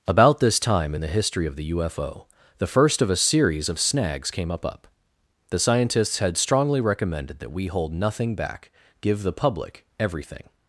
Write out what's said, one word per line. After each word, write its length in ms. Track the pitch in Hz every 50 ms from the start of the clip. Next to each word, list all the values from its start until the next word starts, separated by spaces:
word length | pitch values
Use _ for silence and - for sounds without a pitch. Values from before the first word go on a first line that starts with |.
| _
About 320 | - 90 101 113 143 143 -
this 200 | 131 113 - -
time 360 | - 123 107 87 78 76 76
in 80 | 76
the 60 | 78
history 380 | 78 87 107 104 - - 92 82
of 120 | 76 67
the 80 | 76 76
U 180 | 78 85 85 82
F 160 | 82 - -
O 260 | 73 67 - - - _ _ _ _ _ _
the 100 | _ 98
first 340 | - - 127 143 151 - -
of 80 | 127 95
a 60 | 90
series 520 | - - - - 156 147 92 78 76 76
of 100 | - 85
snags 540 | - - - - 139 110 82 73 69 - -
came 200 | - - 87 82
up 140 | 85 - -
up. 220 | - - - - - _ _ _ _ _ _ _ _ _ _ _ _
The 100 | - 90
scientists 600 | - 123 117 123 123 117 - 117 107 - - -
had 180 | 104 92 85
strongly 420 | - - - 135 131 143 147 143 135
recommended 600 | 113 107 101 - 107 90 80 73 69 65 73 -
that 120 | - 58
we 160 | 76 92 95
hold 240 | 87 85 95 80 78
nothing 420 | 82 85 101 107 104 - 120 117 110
back 380 | 85 76 - - - - _ _ _ _ _ _ _
give 220 | - 104 104 101 98
the 100 | 92 85
public 520 | - - 143 104 - 50 50 - - _ _ _
everything. 520 | - 113 98 82 78 69 - - - - - _ _ _